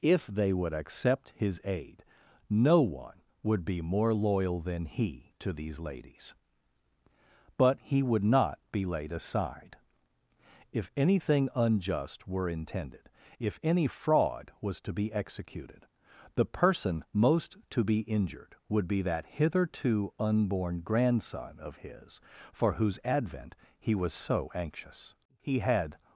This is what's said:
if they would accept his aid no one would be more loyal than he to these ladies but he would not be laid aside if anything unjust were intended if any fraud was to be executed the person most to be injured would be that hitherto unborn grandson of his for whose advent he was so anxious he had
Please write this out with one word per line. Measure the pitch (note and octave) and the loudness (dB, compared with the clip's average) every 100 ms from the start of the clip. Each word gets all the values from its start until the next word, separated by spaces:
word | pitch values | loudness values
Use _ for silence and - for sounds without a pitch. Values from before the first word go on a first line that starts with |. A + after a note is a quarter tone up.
if | D3 F3 | 4 2
they | - G2+ G2 | 0 0 2
would | F#2 F2 | 2 0
accept | D#2 D#2 - B2 C3 - | -4 -8 0 0 0 -4
his | - G#2 F2 | -2 -2 -2
aid | G2 F#2 - - - _ _ _ _ | -4 -6 -8 -18 -20 _ _ _ _
no | G#2+ C3 E3+ | 4 6 6
one | A#2 C2+ B1 - _ _ | 4 -2 -12 -18 _ _
would | G#2+ G#2+ | 0 0
be | E2+ F2 | 0 -2
more | E2 G2 A2+ | 0 0 2
loyal | A2 G#2 G2 F#2 F2 | 2 2 2 0 -2
than | E2+ E2+ | -4 -4
he | E2 - G#2+ B1+ - _ | -4 -2 -4 -4 -18 _
to | G2+ | -6
these | D#2 D#2 D2 | -6 -8 -8
ladies | E2 C2 - - - - _ _ _ _ _ _ _ _ _ _ - - | -8 -10 -14 -18 -20 -20 _ _ _ _ _ _ _ _ _ _ -18 2
but | C3 C3+ | 4 4
he | - C#3 | -2 0
would | C3 A2 | 2 2
not | G2+ C3 F2 - _ | 4 4 2 -4 _
be | G#2 | -4
laid | F#2 E2 D2+ | -2 -4 -4
aside | D#2+ - A2+ D#2+ C#2 - - _ _ _ _ _ _ _ - - | -8 -4 -4 -4 -8 -18 -20 _ _ _ _ _ _ _ -20 -6
if | A#2 G2+ - | -6 -4 0
anything | D3 F#3+ - D3 C3+ | 2 2 2 2 2
unjust | C3 A#2 G#2+ F2+ D#2 C#2+ - - | 2 2 2 0 -4 -6 -12 -6
were | F#2 F2+ | -4 -2
intended | E2 D#2+ G2 C#2+ B1+ - _ - - | -4 -4 -6 -8 -12 -20 _ -20 -6
if | A2 - | -6 -2
any | D#3 F3 D3+ | 0 2 0
fraud | - - D#3 E2 A#1+ - - | -2 2 4 4 -2 -14 -6
was | G#2 F2 | -6 -4
to | - | -6
be | F#2 G#2 | -2 -2
executed | G#2+ G2 - - F2 C2+ - - _ _ - - | -2 -4 -10 -10 -12 -12 -18 -20 _ _ -20 -6
the | - | 0
person | G#2+ - F#3 F3+ G2+ D#2+ - | 0 4 2 4 -2 -2 -2
most | G2+ A#2+ E3 - - _ | 4 4 4 -2 -18 _
to | - | -2
be | G#2+ A2 | 2 0
injured | A2 G#2+ F#2+ - - - _ | 2 0 0 -4 -18 -20 _
would | G#2 F2 | -2 0
be | G2+ | 0
that | F2 E2 | 0 -2
hitherto | - - D#3 F#3 F3 - B2+ G#2+ G2+ - | -4 -2 0 2 -2 -2 0 0 -2 -2
unborn | A2 G#2+ G2+ F#2+ F2 F2 | 2 2 2 0 -2 -4
grandson | E2 A2 B2 A#2+ - - B1 - | -2 2 2 2 -2 -10 -12 -12
of | D#2 - | -12 -12
his | - A#1 - - - - - | -16 -16 -18 -20 -20 -20 -20
for | - A2+ | 0 0
whose | D#2+ G#2+ F#2+ | 2 0 0
advent | B2+ C#3+ G#2+ C#2 B1 - - _ | -2 -2 -2 -10 -14 -20 -20 _
he | - | -2
was | G#2 F2 | 0 0
so | - - A2+ C2+ | -4 -2 -2 -2
anxious | F2+ E2+ - - - - _ _ _ | -6 -6 -8 -16 -16 -18 _ _ _
he | - C3 | -4 0
had | B2 A2 D#2+ - _ | 2 0 -2 -8 _